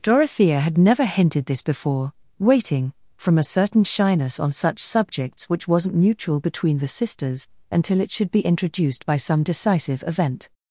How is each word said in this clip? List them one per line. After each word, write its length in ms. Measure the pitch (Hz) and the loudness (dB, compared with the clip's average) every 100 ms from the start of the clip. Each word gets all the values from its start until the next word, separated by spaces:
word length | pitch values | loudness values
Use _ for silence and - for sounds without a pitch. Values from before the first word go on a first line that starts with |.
Dorothea 580 | 214 254 302 - 185 143 | 4 2 2 2 2 4
had 180 | 156 160 | 0 4
never 260 | 185 247 | 4 4
hinted 400 | 240 196 170 147 | 0 2 2 2
this 160 | 131 131 | -2 -4
before, 520 | - 143 147 135 135 - - _ | -4 -4 -2 -2 -4 -10 -20 _
waiting, 540 | 202 269 - 139 131 - - _ | 2 2 2 -2 -2 -8 -20 _
from 200 | - 165 | 0 2
a 60 | |
certain 400 | 151 185 202 226 | 2 0 2 2
shyness 560 | 202 - 196 180 131 - | 0 0 2 2 -2 -2
on 120 | 147 | -4
such 280 | 143 165 120 | 0 -2 -2
subjects 680 | - 226 214 - 127 - - | -2 -2 -2 -4 -8 -8 -6
which 200 | 175 - | -4 0
wasn't 260 | 170 185 | 0 0
mutual 460 | 170 190 226 - 147 | 2 2 0 -2 -2
between 400 | 160 - 165 147 | -2 -2 -2 0
the 80 | 139 | -2
sisters, 600 | - 233 - 135 131 - - _ | -4 -4 -4 -6 -6 -10 -16 _
until 320 | 175 165 190 | -2 0 0
it 80 | 190 | -2
should 220 | - 190 | -2 0
be 100 | 220 | 0
introduced 640 | 175 175 175 180 151 127 | 2 0 -2 -2 -2 -2
by 120 | - 147 | -2 -2
some 260 | - 156 | 0 0
decisive 600 | 156 165 220 175 - 131 - | 0 0 0 0 0 -4 -4
event. 420 | 160 151 127 - _ _ | -2 -2 -4 -12 _ _